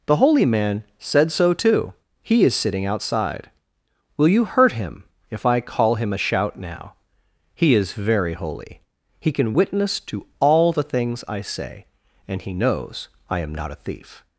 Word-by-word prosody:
The 150 - +5
holy 285 - +5
man 105 -2 0
said 150 +7 +2
so 175 +2 +3
too. 225 +5 +1 0.3
He 230 -2 +3
is 125 - +4
sitting 95 -3 -1
outside. 100 +1 -3 0.7
Will 150 +2 +5
you 225 +6 +4
hurt 255 +3 +5
him, 100 -9 -8 0.2
if 110 +1 -10
I 120 0 +3
call 115 -1 +1
him 110 -3 -3
a - - -3
shout - - -1
now? - - -12 0.6
He 160 -7 +4
is 100 -4 0
very 100 -5 -1
holy. - - -10 0.4
He 155 - 0
can 130 -5 -1
witness 200 +3 +1
to 100 - -9
all 160 +4 +5
the 150 -3 -1
things 120 -2 -3
I 105 -2 -6
say, - - -9 0.4
and 95 -1 -5
he 95 - -8
knows 90 - -3 0.2
I 90 -1 -2
am 75 -2 -7
not 75 0 -7
a - - -12
thief." - - -12
120 Hz, 175 wpm, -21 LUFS, 100-165 Hz, 0.7 s, The